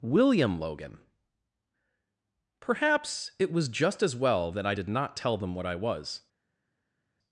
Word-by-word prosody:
WILLIAM 150 - +4
LOGAN 80 -2 -9 1.6
Perhaps 295 +3 0
it 190 -2 +1
was 165 -5 0
just 160 - 0
as 195 - +2
well 120 -10 +1
that 100 +1 -5
I 100 - +2
did 100 0 -3
not 135 +7 -2
tell 120 -4 0
them 90 -3 -6
what 90 0 -6
I 90 - -3
was... - - -5
125 Hz, 140 wpm, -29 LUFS, -, 1.6 s, WILLIAM